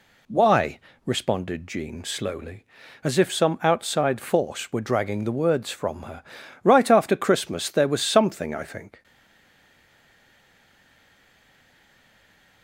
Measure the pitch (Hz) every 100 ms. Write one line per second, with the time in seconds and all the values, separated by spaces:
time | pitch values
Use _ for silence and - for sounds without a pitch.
0 | _ _ _ 170 226 156 78 - _ _
1 | - 123 - 98 90 85 87 92 78 80
2 | - - 95 82 82 101 _ - - -
3 | 151 131 175 - 160 165 160 165 - 160
4 | 139 123 - 170 85 - - 117 107 117
5 | 101 104 107 123 165 147 - - 95 80
6 | 82 80 - - - - - 269 - 220
7 | - 190 - 180 - 87 - - 143 143
8 | - 220 214 - 80 76 - - - -
9 | _ _ _ _ _ _ _ _ _ _
10 | _ _ _ _ _ _ _ _ _ _
11 | _ _ _ _ _ _ _ _ _ _
12 | _ _ _ _ _ _